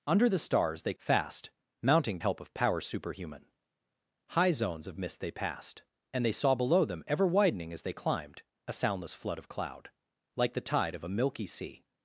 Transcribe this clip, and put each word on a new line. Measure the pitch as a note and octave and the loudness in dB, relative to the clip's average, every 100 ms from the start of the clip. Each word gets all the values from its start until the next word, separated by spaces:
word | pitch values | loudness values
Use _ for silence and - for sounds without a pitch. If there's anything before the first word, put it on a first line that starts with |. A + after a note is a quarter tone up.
| - | 4
Under | F#3 A#3+ | 4 6
the | F#3 | 4
stars | - A#2 E2 D#2+ | 2 2 2 -2
they | - F#2+ | -6 -6
fast, | - A#2+ D2+ - - _ _ _ | 2 2 2 -8 -10 _ _ _
mounting | A#2 D#3+ B2 F#2 | 4 4 4 -2
help | G#2 F#2 | -2 -2
of | - | -8
power | - A#2+ E2+ | 0 0 0
superhuman. | - G2+ F2 D#2+ E2 C#2+ _ _ _ _ _ _ _ _ _ | -2 -6 -6 -8 -10 -12 _ _ _ _ _ _ _ _ _
High | E3 F#3 | 0 2
zones | C3 G2+ D#2+ E2+ | 2 -2 -2 -8
of | E2 | -6
mist | F2+ - | -6 -4
they | F2 | -8
passed; | - F#2 - - - _ _ _ | -4 -6 -6 -10 -12 _ _ _
and | B2+ | -2
they | A#2+ | -2
saw | G#2 C#3 | 2 2
below | B2+ B2+ F3+ B2+ | 2 4 4 2
them, | E2+ - | -2 -2
ever | D3+ F#3+ | 0 2
widening | F3+ G3+ G2+ E2 | 4 4 2 -6
as | E2+ | -4
they | F#2+ | -6
climbed, | - E3 G#2+ D2 - _ _ - | -4 -2 -2 -4 -16 _ _ -8
a | |
soundless | A#2+ A#2 F#2+ E2+ - | -2 0 0 -6 -6
flood | G#2+ E2 | -6 -6
of | - | -8
cloud, | - D#2+ C2+ - _ _ _ _ - | -6 -6 -8 -18 _ _ _ _ -2
like | B2 | 0
the | B2 | 0
tide | - C#3 E2+ | -2 0 0
of | E2 | -4
a | F2+ | -4
milky | G2+ C3+ - G2+ | 0 0 -2 -6
sea. | - D#2+ C2+ _ _ | -6 -8 -10 _ _